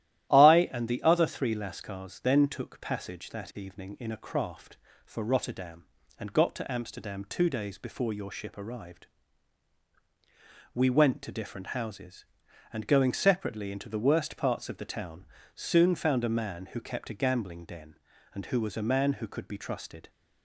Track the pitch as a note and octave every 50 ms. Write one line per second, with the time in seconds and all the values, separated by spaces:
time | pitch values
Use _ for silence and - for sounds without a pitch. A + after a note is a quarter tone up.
0 | _ _ _ _ _ _ C#3 C3+ D3 D#3 E3 E3+ F3 - - B2 A#2 A2 A#2+ C3
1 | - D#3+ E3+ E3 E3 D3 - - C3+ A#2 A2 G#2+ G#2 F#2+ - - - - G2+ F#2+
2 | F#2+ F2+ - - - B2 C#3 C#3+ D3 C#3+ - - C3 - - - - - C3+ A#2
3 | - - F#2 E2+ - - - A2 G2+ - - G2+ G2 F#2+ - - F#2 F#2+ G#2 _
4 | B2 A2 A2 - - - - D3 A2+ F2+ E2 - - - - _ _ _ _ _
5 | _ _ - A#2 G#2+ A2 C3 B2+ - - G#2+ - F#2 E2+ E2 E2+ - _ _ _
6 | _ _ _ - G#2+ G2+ - D#3 E3 - - - - - B2 A#2+ A#2 - - G2+
7 | - G#2 G2 G2 G2 _ - - F3+ E3 C3+ A#2 G#2 G2+ F#2 - - G#2 - -
8 | B2+ A2+ G#2+ G#2 G2+ G2+ - - - G2 - - G2+ G#2+ B2 A#2 F2+ F2 F2 _
9 | - _ _ _ _ _ _ _ _ _ _ _ _ _ _ _ _ _ _ _
10 | _ _ _ _ _ _ _ _ - - - - - _ _ A#2+ C3 C3 B2 C#3+
11 | D3+ C3+ A#2+ - - - G2 A#2 G#2 - - G2 F#2 - - B2+ A#2 A2 G2 -
12 | F2 F2 - - - _ _ _ _ _ _ - _ _ - A2+ G#2 - C#3+ C#3
13 | C3 B2+ A#2+ - - G3 F#3 - - B2+ A2 A2 G#2 G2 G2 G2 - - G#2 G#2+
14 | A2 C#3 D3+ D#3+ C#3+ - - - - C3 A#2+ - - - A2 - G#2 - - A2+
15 | G2 F2 D#2+ F2 - - - - - _ _ - - - - E3+ E3+ F#3 F3 -
16 | - D#3+ C3+ B2 A#2 A2+ A2+ A2+ A2+ G2+ F2 F2 F#2+ - - A#2+ - - - A#2+
17 | - - A2+ - C3+ C3 C3 B2 G2+ F#2 E2+ E2+ E2+ - F2+ D#2+ D#2 D#2 D#2 _
18 | _ _ _ _ _ _ _ G2+ G2 - B2+ A#2+ A2 G#2+ - A2 G#2+ A2+ C3 C3+
19 | C#3 C#3+ C3+ - A#2 G#2 - - G2 _ G#2 G2 - - A2 - - - - E2
20 | - - _ _ _ _ _ _